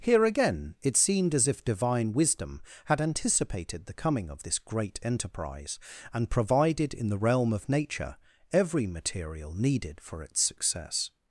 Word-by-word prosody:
Here 230 Hz, -2 st, +6 dB
again 80 Hz, -, +1 dB
it 135 Hz, -5 st, +2 dB
seemed 185 Hz, -5 st, +5 dB
as 140 Hz, -2 st, +6 dB
if 140 Hz, -, -2 dB
Divine 120 Hz, 0 st, 0 dB
wisdom 105 Hz, -, +1 dB, 0.2 s
had 150 Hz, -1 st, +2 dB
anticipated 150 Hz, -, 0 dB
the 100 Hz, -, -13 dB
coming 125 Hz, -, -2 dB
of 70 Hz, +3 st, -14 dB
this 85 Hz, 0 st, 0 dB
great 110 Hz, -4 st, -6 dB
enterprise, 70 Hz, -, -5 dB, 0.3 s
and 115 Hz, -1 st, -2 dB
provided 140 Hz, +7 st, +2 dB
in 110 Hz, -3 st, -3 dB
the 100 Hz, -1 st, -2 dB
realm 115 Hz, +1 st, +3 dB
of 105 Hz, +5 st, -6 dB
nature 145 Hz, +2 st, -2 dB, 0.3 s
every 165 Hz, -, +2 dB
material 80 Hz, -3 st, -7 dB
needed 120 Hz, -, -2 dB
for -, -, -12 dB
its -, -, 0 dB
success. -, -, +1 dB
120 Hz, 155 wpm, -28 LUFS, 90-150 Hz, 0.3 s, Here